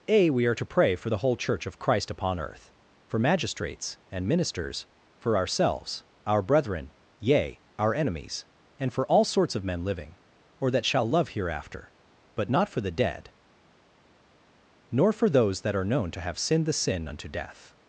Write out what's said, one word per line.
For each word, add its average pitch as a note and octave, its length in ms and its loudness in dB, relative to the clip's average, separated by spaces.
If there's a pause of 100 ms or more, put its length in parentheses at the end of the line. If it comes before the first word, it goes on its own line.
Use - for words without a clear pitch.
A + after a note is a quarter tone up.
A. G3 240 6
We B2 160 4
are A#2 80 2
to A#2 100 -4
pray B2 300 4
for A2 160 -4
the A2 80 0
whole B2+ 180 2
church - 300 -2
of - 140 -10
Christ A2+ 300 0
upon F#2 300 -2
earth; - 320 -10 (340)
for - 140 -2
magistrates, A#2+ 800 -2 (120)
and F#2 160 -6
ministers; G#2+ 640 -2 (300)
for A2+ 180 0
ourselves, F#2 720 -2 (200)
our G#2+ 160 2
brethren, G2 520 0 (240)
yea, G2+ 420 0 (180)
our G#2+ 160 2
enemies; F#2 520 -4 (340)
and C3 140 -2
for C3 140 0
all G3+ 180 4
sorts F#3 300 0
of G2 100 -4
men F2 180 -4
living, E2+ 340 -6 (400)
or C3 140 -2
that A#2+ 140 0
shall C3 180 0
love C3+ 260 0
hereafter; E2+ 640 -6 (440)
but G2+ 160 -2
not F3 180 2
for - 120 -4
the F#2+ 100 -4
dead, E2+ 420 -4 (1600)
nor D#3+ 200 4
for A3 160 2
those A#2 340 4
that G2+ 140 -2
are F#2+ 100 0
known G#2 260 0
to F#2 80 -8
have E2+ 180 -6
sinned D#3+ 300 0
the D3+ 60 -2
sin F2 340 -2
unto D2+ 240 -10
death. - 460 -10 (140)